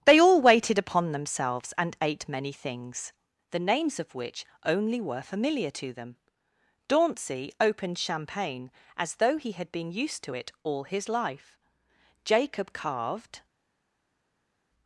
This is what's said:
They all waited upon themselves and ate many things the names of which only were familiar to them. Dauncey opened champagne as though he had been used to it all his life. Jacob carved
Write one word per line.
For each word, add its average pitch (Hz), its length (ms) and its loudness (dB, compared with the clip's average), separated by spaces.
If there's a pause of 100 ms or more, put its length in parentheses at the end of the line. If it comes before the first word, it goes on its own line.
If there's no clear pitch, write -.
They 302 140 10
all 349 220 8
waited 226 380 6
upon 175 320 0
themselves 139 640 -4
and 170 240 -2
ate 151 260 -2
many 139 240 -6
things 123 640 -10 (380)
the 175 80 -4
names 254 400 0
of - 160 -10
which 120 300 -10 (180)
only 214 380 0
were 135 200 -6
familiar 220 480 -2
to 135 220 -10
them. 120 240 -14 (720)
Dauncey 247 720 0
opened 196 400 0
champagne 151 720 -6 (240)
as 170 200 -6
though 247 200 2
he 269 160 -6
had 175 220 -10
been 170 180 -6
used 247 320 -6
to 135 120 -8
it 123 180 -10 (100)
all 139 220 -4
his 196 240 -6
life. 220 500 -6 (680)
Jacob 220 500 0
carved 139 680 -4 (1400)